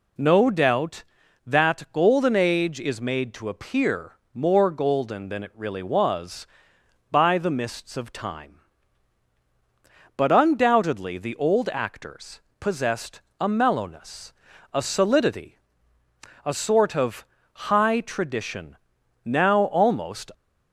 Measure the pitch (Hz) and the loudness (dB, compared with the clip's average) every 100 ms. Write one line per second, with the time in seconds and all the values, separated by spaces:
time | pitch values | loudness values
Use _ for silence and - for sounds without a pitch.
0 | _ - 143 180 254 175 139 123 160 - | _ -2 4 6 4 2 2 2 -4 -12
1 | - _ _ _ - 143 160 165 - 156 | -20 _ _ _ 0 2 2 0 -6 2
2 | 180 269 262 214 175 175 170 135 139 110 | 4 4 2 2 2 2 -2 -4 -6 -4
3 | 123 131 123 - 110 98 - 262 240 92 | -4 -2 -4 -6 -8 -8 -4 0 0 -2
4 | 80 _ _ 120 156 196 196 151 139 139 | -8 _ _ -2 2 4 2 0 0 0
5 | 117 101 98 101 101 110 107 95 92 165 | -2 -8 -6 -8 -8 -8 -6 -6 -2 0
6 | 180 90 87 - - _ _ _ _ _ | 0 -2 -8 -16 -18 _ _ _ _ _
7 | _ 147 170 180 170 131 117 - - 131 | _ 4 4 2 0 -2 -4 -8 -12 -10
8 | 117 - 104 78 71 73 _ _ _ _ | -10 -8 -8 -8 -16 _ _ _ _ _
9 | _ _ _ _ _ _ _ _ _ _ | _ _ _ _ _ _ _ _ _ _
10 | _ - 135 180 320 262 240 233 170 113 | _ -2 4 6 4 2 4 4 2 -4
11 | 95 90 110 117 147 214 233 139 110 - | -6 -8 -8 -4 0 0 -2 -6 -6 -8
12 | 78 67 - - _ _ 202 156 123 117 | -18 -18 -20 -20 _ _ -6 -2 -2 -2
13 | - - _ _ 196 214 254 147 95 80 | -8 -20 _ _ -4 0 0 0 -6 -12
14 | - - - _ _ - _ 139 - - | -20 -20 -20 _ _ -20 _ -4 -2 0
15 | 196 277 220 95 76 _ _ _ _ _ | 4 4 2 -4 -16 _ _ _ _ _
16 | _ _ - - 151 139 - 220 208 156 | _ _ -20 -8 -6 -6 2 2 2 0
17 | 123 - - _ _ - - 208 220 226 | -2 -4 -20 _ _ -14 0 2 4 0
18 | 226 - 160 123 - 101 78 - _ _ | -4 -6 -4 -4 -6 -12 -14 -20 _ _
19 | _ _ 117 135 185 208 202 165 214 151 | _ _ -2 2 4 2 2 2 2 0
20 | 82 - - - _ _ _ | -6 -10 -16 -20 _ _ _